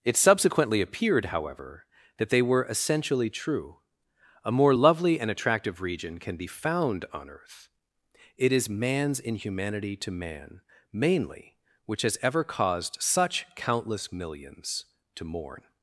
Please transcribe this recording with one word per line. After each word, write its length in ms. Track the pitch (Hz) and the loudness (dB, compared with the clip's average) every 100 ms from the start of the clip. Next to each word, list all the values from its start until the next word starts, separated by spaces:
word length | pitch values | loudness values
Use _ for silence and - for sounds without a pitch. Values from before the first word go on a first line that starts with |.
It 140 | 120 120 | 2 6
subsequently 640 | 190 196 196 - 127 107 | 6 8 6 4 2 2
appeared, 440 | 90 - 226 143 | 0 0 2 2
however, 600 | - 85 76 69 65 71 _ _ _ - | 2 -4 -4 -10 -16 -16 _ _ _ -6
that 120 | 110 | 2
they 120 | 123 | 4
were 240 | 123 127 | 6 4
essentially 640 | 123 117 - 156 151 131 113 | 2 -4 0 0 0 0 0
true. 480 | - - 131 71 - _ _ _ _ - - | -4 -4 -4 -6 -18 _ _ _ _ -20 -8
A 80 | 110 | -2
more 220 | 123 143 | 6 6
lovely 480 | 127 147 165 175 165 | 8 6 6 2 2
and 100 | 110 | 0
attractive 520 | 101 127 113 110 90 | -2 0 0 -2 -4
region 380 | 92 87 87 82 | -6 -4 -8 -10
can 180 | - 85 | -8 -8
be 100 | 90 | -8
found 580 | - 156 175 147 92 - | -6 -4 0 0 -2 -6
on 180 | 76 69 | -12 -14
earth. 400 | 71 - - - _ _ _ _ _ - - | -20 -20 -20 -20 _ _ _ _ _ -20 0
It 160 | 131 | 2
is 160 | 131 110 | 2 0
man's 500 | 101 123 139 143 131 | -2 -2 0 0 -2
inhumanity 760 | 117 110 107 95 101 104 101 101 | -4 -6 -4 -4 -4 -4 -6 -6
to 140 | - | -6
man, 500 | 90 87 76 71 90 _ _ _ | -6 -8 -10 -14 -20 _ _ _
mainly, 640 | 101 147 185 92 - - _ _ _ | -2 0 2 -2 -8 -20 _ _ _
which 180 | - 107 | -8 -2
has 140 | 113 - | -2 0
ever 220 | 127 156 | 0 0
caused 540 | 151 - 98 87 87 - | -2 0 0 0 -6 -6
such 440 | - - 180 - - | 0 2 0 -2 -8
countless 580 | - - 117 113 104 - | -8 -2 -2 -2 -6 -6
millions 720 | 90 85 73 69 - - - - _ _ | -8 -8 -10 -14 -14 -10 -10 -12 _ _
to 100 | - | -12
mourn. 380 | 82 85 71 69 _ _ | -8 -8 -10 -14 _ _